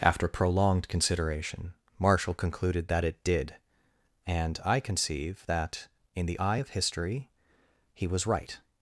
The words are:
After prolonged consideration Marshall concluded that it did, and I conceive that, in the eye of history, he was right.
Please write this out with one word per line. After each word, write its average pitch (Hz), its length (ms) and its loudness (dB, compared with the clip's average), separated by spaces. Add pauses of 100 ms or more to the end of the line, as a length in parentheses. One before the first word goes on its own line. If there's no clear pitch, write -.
After 87 260 2
prolonged 92 600 2
consideration 82 880 -2 (240)
Marshall 92 340 4
concluded 87 540 -2
that 85 180 2
it 80 180 -4
did, 78 340 0 (680)
and 82 400 0
I 113 140 2
conceive 82 680 -4
that, 82 440 -2 (260)
in 90 100 0
the 85 140 -2
eye 101 200 0
of 135 140 -4
history, 98 600 -4 (600)
he - 140 -4
was 87 180 0
right. - 360 -2 (220)